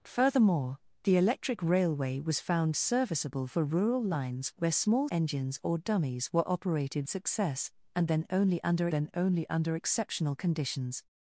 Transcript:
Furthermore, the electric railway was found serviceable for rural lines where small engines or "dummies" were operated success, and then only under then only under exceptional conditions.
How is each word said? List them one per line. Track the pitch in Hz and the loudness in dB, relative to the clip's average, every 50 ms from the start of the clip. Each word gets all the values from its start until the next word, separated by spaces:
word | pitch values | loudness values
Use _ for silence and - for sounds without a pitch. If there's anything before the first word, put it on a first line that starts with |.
| _ | _
Furthermore, | - - - 254 277 - 269 226 202 175 151 131 127 139 - _ - - _ - | -6 0 2 2 4 6 6 6 6 4 2 0 -2 -6 -8 _ -20 -20 _ 2
the | 196 185 | 4 4
electric | 180 180 208 - - - - 240 - 170 | 6 6 4 2 0 -2 -6 -4 -2 2
railway | 160 175 185 185 170 151 143 135 131 131 135 | 2 4 4 4 2 0 0 -2 -2 -2 -2
was | 151 160 151 - | -2 -2 -4 -4
found | - - 175 165 160 156 156 | -2 0 0 2 2 0 0
serviceable | - - - 233 254 262 214 170 - - 139 - 135 131 | 0 -2 0 0 0 0 0 -2 -4 -4 -4 -4 -4 -4
for | 131 - 170 156 | -2 -2 -2 -2
rural | 143 156 175 202 226 247 254 233 | 0 0 0 2 2 0 0 0
lines | 196 165 147 131 127 123 127 131 - - | -2 -2 -2 -2 -4 -4 -6 -6 -8 -6
where | - 170 165 | -4 -2 -2
small | 156 - - 208 220 262 285 294 | -2 0 2 2 2 2 0 0
engines | - 165 165 151 147 139 131 135 135 - | 0 0 0 0 -2 -2 -4 -4 -6 -4
or | - 170 170 | -4 -2 -2
"dummies" | 165 - - 214 190 156 131 123 123 - - | -2 -2 -2 0 0 0 0 -2 -4 -6 -2
were | - 165 165 - | 0 -2 0 0
operated | 185 175 - 185 165 151 139 139 - 147 139 - | -2 -2 0 -2 0 0 -2 -2 -2 -4 -4 -4
success, | - 190 _ - - - 202 156 131 - - - _ - - - _ | -6 -6 _ -4 -2 -2 -2 -2 -2 -4 -8 -10 _ -20 -20 -8 _
and | 175 175 160 | -2 0 2
then | 160 156 160 - | 2 0 0 0
only | 185 190 202 190 180 165 - | 0 2 2 2 2 0 0
under | 175 175 165 175 170 | 0 0 2 2 0
then | 165 147 151 - - | 0 0 -2 -2 -2
only | 175 180 190 180 170 160 - | -2 0 2 2 0 0 0
under | 165 160 160 165 160 | 0 0 0 0 -2
exceptional | 165 - - - - - - - - 160 147 139 | -2 -2 -2 -2 -2 -4 -4 -4 -2 -2 -2 -2
conditions. | - - 175 160 151 139 - - 139 127 123 123 - _ _ _ _ _ | 0 0 0 0 0 -2 -4 -4 -4 -4 -4 -6 -10 _ _ _ _ _